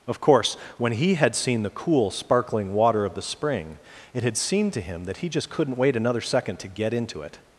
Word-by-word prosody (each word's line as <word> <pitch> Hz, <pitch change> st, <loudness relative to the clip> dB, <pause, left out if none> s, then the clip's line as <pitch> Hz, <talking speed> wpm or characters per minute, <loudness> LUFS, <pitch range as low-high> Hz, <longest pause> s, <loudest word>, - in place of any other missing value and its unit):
Of -, -, -5 dB
course, -, -, +5 dB, 0.2 s
when 120 Hz, 0 st, 0 dB
he 175 Hz, -, +2 dB
had 155 Hz, -3 st, +3 dB
seen 125 Hz, -3 st, +1 dB
the 100 Hz, -, -3 dB
cool, -, -, +1 dB
sparkling 110 Hz, -5 st, 0 dB
water 105 Hz, 0 st, +4 dB
of 95 Hz, -4 st, -4 dB
the -, -, -8 dB
spring, 100 Hz, -, -4 dB, 0.4 s
it 125 Hz, -1 st, -4 dB
had 120 Hz, -2 st, 0 dB
seemed 195 Hz, -, +1 dB
to -, -, -3 dB
him 90 Hz, -2 st, -9 dB
that 95 Hz, +1 st, -8 dB
he 175 Hz, -, -4 dB
just 155 Hz, -4 st, -3 dB
couldn't 140 Hz, -6 st, -2 dB
wait 130 Hz, +1 st, +3 dB
another 115 Hz, 0 st, 0 dB
second 115 Hz, -8 st, -1 dB
to -, -, -10 dB
get 110 Hz, +4 st, -3 dB
into 115 Hz, -10 st, -4 dB
it. 75 Hz, -, -14 dB
115 Hz, 230 wpm, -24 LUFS, 100-130 Hz, 0.4 s, course